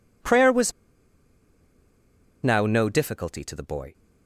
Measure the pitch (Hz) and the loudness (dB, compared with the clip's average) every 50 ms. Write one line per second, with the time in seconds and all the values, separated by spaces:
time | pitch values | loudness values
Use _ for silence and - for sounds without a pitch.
0 | _ _ _ _ _ - 240 247 262 262 247 247 233 - - _ _ _ _ _ | _ _ _ _ _ 2 4 4 4 4 4 2 -2 -2 -6 _ _ _ _ _
1 | _ _ _ _ _ _ _ _ _ _ _ _ _ _ _ _ _ _ _ _ | _ _ _ _ _ _ _ _ _ _ _ _ _ _ _ _ _ _ _ _
2 | _ _ _ _ _ _ _ _ - 131 113 104 104 107 107 117 110 107 104 156 | _ _ _ _ _ _ _ _ 0 0 2 2 2 2 2 2 0 2 0 -2
3 | 147 - - - - 82 - - 71 - - 73 71 - 76 71 67 69 - _ | -2 -2 -8 -8 -8 -10 -8 -12 -14 -12 -12 -14 -10 -8 -10 -10 -10 -12 -18 _
4 | _ _ _ _ _ | _ _ _ _ _